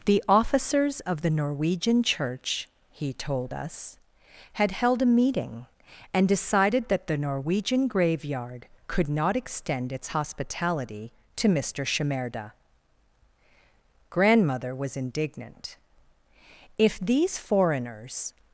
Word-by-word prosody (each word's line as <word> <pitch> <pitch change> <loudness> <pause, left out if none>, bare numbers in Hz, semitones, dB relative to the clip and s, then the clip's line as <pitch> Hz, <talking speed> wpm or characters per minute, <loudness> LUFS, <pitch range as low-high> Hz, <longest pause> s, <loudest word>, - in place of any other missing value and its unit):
The 205 -1 +4
officers 275 +7 +3
of 180 -4 -4
the 170 - +1
Norwegian 160 +9 +1
church, 130 - -1 0.2
he 140 -3 -6
told 130 -1 -5
us, 150 - -9 0.6
had 205 -2 +2
held 245 +5 +2
a 240 -2 +5
meeting 240 - +1 0.5
and 190 0 +5
decided 200 +5 +3
that 195 -2 -1
the 155 -2 0
Norwegian 180 - 0
graveyard 145 - -2 0.2
could 180 -6 -1
not 155 +8 +1
extend 135 - -4
its 130 -1 -8
hospitality 145 -7 -4 0.2
to 220 - +3
Mister 140 -4 -1
Shimerda. 125 -7 -2 1.6
Grandmother 175 - +4
was 135 0 -6
indignant. 150 - -6 1.0
"If 220 -1 +4
these 270 - +1
foreigners 130 - -1
165 Hz, 105 wpm, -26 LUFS, 135-210 Hz, 1.6 s, a